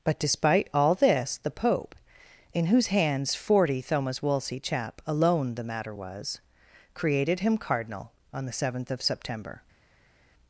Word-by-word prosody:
But 155 - 0
despite 150 +6 +3
'all 145 +4 +5
this 275 +8 +3
the - - -5
Pope, - - -1 0.6
in 170 -1 0
whose 240 +4 +5
hands 150 -9 +1
forty 170 -11 +3
THOMAS 135 -4 -2
WOLSEY 135 -3 -1
chap. 135 -5 -4
alone 155 -4 +2
the 120 +1 -7
matter 110 -1 -7
was, 100 0 -8 0.5
created 155 +3 +1
him 220 +2 +2
Cardinal 115 - -5 0.2
on 135 - -6
the 125 - -7
seventh 125 +2 -4
of 130 -1 -5
September." 110 -5 -3
140 Hz, 145 wpm, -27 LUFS, 120-165 Hz, 0.6 s, all